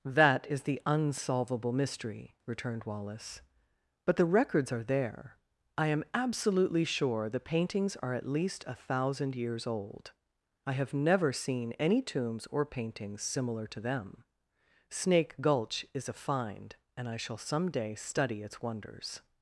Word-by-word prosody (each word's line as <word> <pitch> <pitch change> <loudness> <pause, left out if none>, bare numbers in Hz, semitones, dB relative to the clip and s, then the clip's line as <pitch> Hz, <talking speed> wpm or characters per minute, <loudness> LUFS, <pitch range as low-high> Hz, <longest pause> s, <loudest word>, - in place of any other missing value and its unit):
"That 135 0 +7
is 145 -2 -2
the 140 -3 -1
unsolvable 130 -5 +1
mystery," 125 -5 -3
returned 115 -1 -5
Wallace. 105 0 -8 0.6
"But 180 - +5
the 180 - +7
records 170 - +4
are 115 -2 -2
there. 135 -3 -2 0.4
I 155 - +3
am 150 0 +2
absolutely 205 -8 +3
sure 115 -9 +1
the 130 +3 -2
paintings 180 +7 +1
are 125 0 -3
at 120 - -4
least 165 +7 -1
a 125 - -7
thousand 135 +1 -1
years 120 -1 -4
old. 110 -4 -6 0.6
I 135 - 0
have 140 +1 -2
never 155 +1 +5
seen 125 -2 -2
any 205 - +5
tombs 120 - -3
or 145 0 +2
paintings 110 -6 -7
similar 120 -6 -1
to 105 - -10
them. 120 -4 -4 0.6
Snake 175 -4 +3
Gulch 135 -7 +2
is 135 -3 -5
a - - -5
find, 125 -8 -4 0.2
and 125 -1 -6
I 115 - -5
shall 115 -1 -5
some 170 +9 -1
day 110 -6 -3
study 115 -3 -1
its 105 - -12
wonders." 115 -4 -7
130 Hz, 150 wpm, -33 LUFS, 115-150 Hz, 0.6 s, That